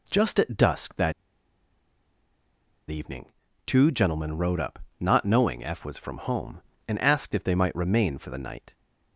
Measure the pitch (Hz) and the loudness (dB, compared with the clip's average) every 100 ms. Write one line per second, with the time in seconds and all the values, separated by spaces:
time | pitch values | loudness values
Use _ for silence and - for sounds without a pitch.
0 | _ 196 214 - - 113 101 73 - - | _ 0 2 2 0 4 2 4 -4 0
1 | 82 - _ _ _ _ _ _ _ _ | -2 -2 _ _ _ _ _ _ _ _
2 | _ _ _ _ _ _ _ _ - 78 | _ _ _ _ _ _ _ _ -10 -10
3 | - 65 - _ _ _ - 127 151 139 | -8 -12 -14 _ _ _ 0 4 4 4
4 | 95 78 78 80 87 87 64 - - _ | 2 2 -4 -2 -2 -2 -4 -8 -18 _
5 | 90 120 101 117 107 60 62 85 76 69 | 0 2 4 2 2 -2 -8 -8 -10 -10
6 | - 64 - 120 58 82 _ _ - 104 | -10 -8 -4 -4 -6 -14 _ _ -6 -2
7 | 143 147 - 98 - 90 92 - 87 113 | 0 0 0 -2 0 2 2 0 0 2
8 | 95 67 - 65 62 53 - _ _ _ | 0 -2 -8 -8 -8 -12 -16 _ _ _
9 | _ | _